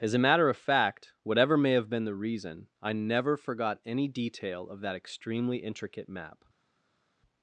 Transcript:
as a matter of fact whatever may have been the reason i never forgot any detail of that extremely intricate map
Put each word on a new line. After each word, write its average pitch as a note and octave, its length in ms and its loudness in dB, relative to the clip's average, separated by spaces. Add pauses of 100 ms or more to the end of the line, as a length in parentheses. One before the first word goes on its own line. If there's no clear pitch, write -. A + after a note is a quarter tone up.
as A2+ 140 0
a B2 40 4
matter D3 300 6
of A#2+ 80 0
fact A#2+ 640 0
whatever A#2+ 360 4
may C#3 160 4
have A#2+ 140 2
been A2+ 180 -2
the G#2 100 -4
reason G2 500 -6 (160)
i G#2+ 100 -2
never A#2 460 0
forgot A2+ 480 -4
any B2+ 220 -2
detail A2+ 600 -6
of G2 140 -12
that G2 140 -4
extremely A#2 640 -4
intricate G2 520 -10
map E2+ 340 -12 (1000)